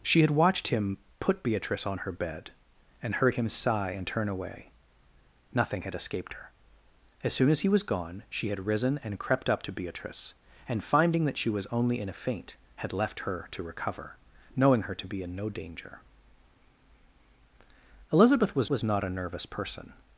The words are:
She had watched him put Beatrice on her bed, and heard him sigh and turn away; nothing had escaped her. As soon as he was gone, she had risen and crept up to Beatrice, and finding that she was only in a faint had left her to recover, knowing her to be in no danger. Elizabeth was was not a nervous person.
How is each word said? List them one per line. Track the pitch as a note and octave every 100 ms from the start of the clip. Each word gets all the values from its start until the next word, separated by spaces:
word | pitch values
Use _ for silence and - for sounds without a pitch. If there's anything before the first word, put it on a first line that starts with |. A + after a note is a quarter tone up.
She | - E3
had | D#3
watched | D3 F3 F#3+ -
him | A#2 G2+ G2 - _
put | - F#3
Beatrice | B2 G#2+ - G2+
on | G2+ F#2+
her | -
bed, | F2 E2+ D#2 - - _ _ _ _
and | A#2
heard | - B2+
him | A#2 A2+
sigh | - B2+ G#2+ F#2+
and | F#2+ F2+
turn | A#2 G#2
away; | F#2+ F2+ G2 - - _ _ _ - _ _ _
nothing | A#2+ A2+ F#2+
had | F#2+
escaped | F2 - F#2 -
her. | - - _ - - _ _ _ _
As | B2
soon | - C3+
as | D#3
he | G3
was | G3+
gone, | - F#2+ E2+ F#2+ -
she | - G#2+
had | G2
risen | F#2+ G#2+ B2+ C#3+
and | A2 G2+
crept | - C3 -
up | G#2+
to | -
Beatrice, | F#2+ F2 - - - - - - - -
and | A2+
finding | - D3 E3+ E3
that | D3+ -
she | A#2+
was | G#2 F#2+
only | A#2+ A#2+ A#2+
in | G2
a |
faint | - - G2+ - - - -
had | G#2
left | F#2+ G#2+ -
her | - F2+ -
to | -
recover, | E2+ - - - - - - - -
knowing | - C3+ A#2+
her | F#2+
to | F#2+ F#2
be | G2
in | F2+
no | F2+ G#2+
danger. | G2+ F2 E2 - - - - _ - - _ _ _ _ - - _ _ _ _ _ - - - - -
Elizabeth | D#3 A#3+ C4+ -
was | - A2+
was | C3
not | A2 G2+
a | F#2+
nervous | F#2 F2+ F2 -
person. | - G2 - - - -